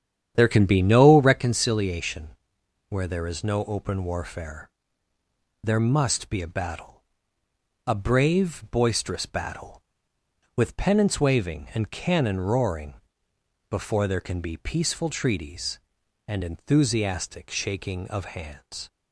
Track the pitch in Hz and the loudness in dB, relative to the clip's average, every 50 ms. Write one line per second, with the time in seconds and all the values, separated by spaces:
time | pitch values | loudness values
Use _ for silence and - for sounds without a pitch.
0 | _ _ _ _ _ _ _ - 117 117 - 110 101 90 101 95 92 98 110 123 | _ _ _ _ _ _ _ 4 4 6 6 4 4 6 4 4 4 6 8 10
1 | 135 147 156 151 127 135 131 - - 123 113 - - 120 113 107 101 92 87 82 | 10 10 10 10 8 6 2 4 0 -2 -2 -2 -2 0 0 0 -2 -2 -4 -6
2 | - - - 80 78 - - _ _ _ _ _ _ _ _ _ _ _ 104 98 | -6 -8 -10 -10 -14 -16 -18 _ _ _ _ _ _ _ _ _ _ _ -6 -6
3 | 92 82 90 85 82 85 85 - - 107 104 104 101 - 104 98 - - 98 95 | -4 -4 -4 -4 -4 -6 -6 -6 -4 -2 -2 -2 -2 -2 -6 -4 -4 -4 -4 -4
4 | 92 87 87 87 85 - - 87 82 78 78 78 - _ _ _ _ _ _ _ | -4 -4 -4 -6 -6 -8 -10 -10 -10 -10 -14 -16 -18 _ _ _ _ _ _ _
5 | _ _ _ _ _ _ _ _ _ _ _ _ - 110 110 113 113 117 135 151 | _ _ _ _ _ _ _ _ _ _ _ _ -2 0 2 2 2 2 2 2
6 | 139 107 - - - - 117 95 85 82 - 98 90 87 85 - - - - _ | 2 0 -2 -4 -4 -6 -6 -6 -6 -4 -6 -6 -4 -4 -6 -10 -14 -20 -20 _
7 | _ _ _ _ _ _ _ _ _ _ _ _ _ _ _ _ _ - 113 101 | _ _ _ _ _ _ _ _ _ _ _ _ _ _ _ _ _ -4 -4 -2
8 | 98 110 123 127 139 156 170 190 196 175 151 - - - - 117 120 117 104 - | 0 2 4 4 4 4 2 2 0 0 -4 -12 -14 -4 0 2 2 2 2 -2
9 | - - 90 - - - - 90 92 - - - - - - - _ _ _ _ | -4 -6 -6 -8 -8 -6 -6 -6 -6 -6 -10 -12 -16 -18 -20 -20 _ _ _ _
10 | _ _ _ _ _ _ _ _ _ _ _ - 117 - - - - 185 202 214 | _ _ _ _ _ _ _ _ _ _ _ -2 -2 -2 -2 -2 0 2 4 4
11 | 208 190 - - 147 139 135 123 92 85 78 73 71 - - 113 107 - - - | 4 2 2 2 2 2 2 2 0 -2 -8 -10 -12 -8 -4 -4 -4 -4 -6 -8
12 | - 175 180 170 135 107 95 95 90 98 113 - 117 101 85 78 73 73 65 - | -2 0 0 2 2 0 0 -2 0 0 0 0 0 0 -2 -6 -8 -12 -16 -20
13 | _ _ _ _ _ _ _ _ _ _ _ _ _ _ 104 95 - - 113 104 | _ _ _ _ _ _ _ _ _ _ _ _ _ _ -6 -6 -4 -2 0 0
14 | 104 95 95 90 - - 92 90 85 87 82 - _ - - 165 165 - - - | 0 0 -2 -4 -4 -6 -6 -6 -6 -8 -10 -8 _ -6 -4 -2 -4 -4 -4 -4
15 | 170 160 147 - - 135 104 85 80 69 87 90 - - - - _ _ _ _ | -6 -6 -6 -2 -2 -2 -2 -2 -6 -12 -14 -10 -10 -10 -10 -12 _ _ _ _
16 | _ _ _ _ _ - 107 98 92 85 82 - _ - 143 151 147 113 110 113 | _ _ _ _ _ -8 -6 -6 -4 -6 -8 -10 _ 0 2 2 2 2 0 -2
17 | 104 98 92 87 - - - - - - - - - 107 98 90 - 98 92 90 | -2 -2 -4 -6 -10 -12 -14 -20 -16 -10 -8 -6 -4 -4 -6 -6 -6 -8 -8 -8
18 | 95 - 107 104 92 - - 92 80 76 73 - _ _ - - - - _ _ | -8 -6 -6 -8 -8 -8 -12 -12 -12 -12 -16 -18 _ _ -16 -16 -16 -16 _ _
19 | _ _ | _ _